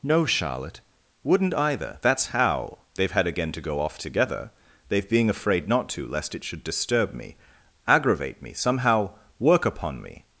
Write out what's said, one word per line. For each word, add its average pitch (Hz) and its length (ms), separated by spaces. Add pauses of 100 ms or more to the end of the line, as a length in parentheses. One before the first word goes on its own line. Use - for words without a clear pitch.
"No 160 220
Charlotte 67 560 (420)
wouldn't 185 300
either. 123 480
That's 131 260
how 85 520 (160)
they've 95 160
had 92 160
again 80 260
to 82 80
go 78 180
off 76 180
together. 73 540 (380)
They've 101 180
being 113 220
afraid 92 380
not 120 220
to 65 180
lest 76 280
it - 80
should - 200
disturb 107 500
me, 57 240 (500)
aggravate 107 540
me, 58 120
somehow 123 580 (280)
work 165 260
upon 73 360
me. 50 240 (160)